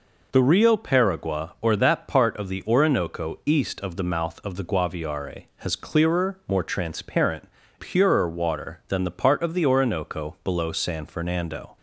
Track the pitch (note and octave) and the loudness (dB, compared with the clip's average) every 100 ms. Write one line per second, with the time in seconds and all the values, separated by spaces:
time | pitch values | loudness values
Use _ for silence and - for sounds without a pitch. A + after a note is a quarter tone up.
0 | _ _ _ C3+ B2+ F#3 A3+ A3 - C3+ | _ _ _ 4 6 6 6 4 2 4
1 | G#2+ E2 D#2+ D2+ D#2+ - A2+ G#2 B2+ B2+ | 4 2 -2 -4 -6 -2 0 2 2 0
2 | - C3+ A2+ - F#2+ F#2+ - A#2+ D#3 A#2+ | 0 2 2 0 -6 -6 0 2 4 2
3 | E2+ - D#2+ E2 - D#3 G#2+ - G2 F2 | 0 -4 -6 -4 0 0 0 -6 -6 -4
4 | F2 E2+ E2 - G#2 F2+ E2+ F#2+ F2 F2 | -2 -2 -4 -6 -8 -6 -2 0 0 -4
5 | D#2 D2 C#2+ - - _ F2+ - - D#3 | -6 -6 -8 -12 -18 _ -8 -8 0 2
6 | D#3+ E3+ F#3+ F#3 - F#2+ F2 - E2+ - | 2 0 -2 -6 -2 -2 0 -4 -4 -6
7 | - E3+ B2 D#2 - _ _ _ - F3 | -4 0 0 -2 -12 _ _ _ -4 0
8 | G3 A#2+ F2 E2+ E2+ D2+ D2 E2+ _ F#2+ | 2 2 0 -2 -2 -2 -8 -14 _ -2
9 | F2+ - C3 C#3+ E3 F3 D3 C3 C3 E2+ | -2 2 2 2 -2 0 2 2 2 -2
10 | D2+ D#2+ D2+ - F#2+ F2 E2 D#2+ - D#2+ | -4 -6 -8 -6 -2 0 -2 -2 -4 -4
11 | D2+ F2 E2+ F2+ E2+ - - - | -6 -6 -2 -2 -4 -8 -12 -20